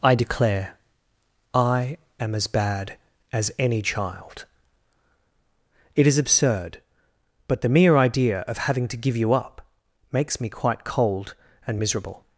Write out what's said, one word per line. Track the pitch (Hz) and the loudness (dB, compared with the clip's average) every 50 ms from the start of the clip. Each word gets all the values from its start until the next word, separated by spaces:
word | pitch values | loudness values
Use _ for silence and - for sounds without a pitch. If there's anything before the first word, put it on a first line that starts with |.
| - | 4
I | 131 127 | 4 4
declare, | 120 120 - - - 123 110 101 98 95 - - _ _ _ _ _ _ _ _ _ _ _ _ _ _ _ - | 2 0 -4 0 0 0 0 0 -2 -6 -8 -14 _ _ _ _ _ _ _ _ _ _ _ _ _ _ _ 0
I | 127 123 123 123 123 123 127 147 _ _ _ _ - | 0 2 2 2 0 -2 -4 -8 _ _ _ _ -8
am | 123 110 107 | -6 -4 -4
as | 107 104 | -4 -4
bad | - - 110 104 101 101 98 98 98 - _ _ _ _ _ _ _ | -2 -2 0 0 0 -2 -4 -8 -10 -14 _ _ _ _ _ _ _
as | - 113 107 - - - | -4 -4 -4 -4 -2 -2
any | 131 120 117 110 104 | -2 0 0 -2 -4
child. | - - - 101 90 82 - - - - - - _ _ _ _ _ _ _ _ _ _ _ _ _ _ _ _ _ _ _ _ _ _ _ _ _ _ _ _ _ _ | -4 -4 -4 -6 -6 -8 -12 -18 -18 -18 -20 -20 _ _ _ _ _ _ _ _ _ _ _ _ _ _ _ _ _ _ _ _ _ _ _ _ _ _ _ _ _ _
It | - 143 | 4 4
is | 147 135 | 6 4
absurd, | 147 139 - - - 151 131 110 95 87 - - - _ _ _ _ _ _ _ _ _ _ _ _ _ | 4 2 2 2 4 4 2 0 0 -4 -10 -14 -18 _ _ _ _ _ _ _ _ _ _ _ _ _
but | - 127 - | -4 -2 0
the | - 120 | 2 4
mere | 127 165 185 180 156 | 6 6 6 8 6
idea | 139 127 127 - 135 127 117 98 92 90 | 6 4 4 2 2 0 0 0 -2 -6
of | - 113 | -8 -8
having | - - - 135 127 123 | -6 -4 -2 -2 -2 -2
to | 110 - | -4 -6
give | 117 117 135 117 | -4 -2 -2 0
you | 117 113 110 123 | 0 2 2 2
up | 131 - - _ - - _ _ _ _ _ _ _ _ _ | 0 0 -6 _ -20 -20 _ _ _ _ _ _ _ _ _
makes | - 123 147 147 - - | -2 -2 -2 -2 -4 -6
me | 123 107 | -6 -8
quite | - - - 123 113 - - | -6 -2 -2 -2 -2 -2 -8
cold | - - - 120 107 98 95 98 - - _ _ _ _ _ _ | -6 -2 0 0 0 0 -4 -8 -12 -18 _ _ _ _ _ _
and | - 110 104 | -6 -4 -2
miserable." | 110 104 - 110 90 90 92 - _ _ _ | -2 -2 -4 -4 -6 -8 -16 -16 _ _ _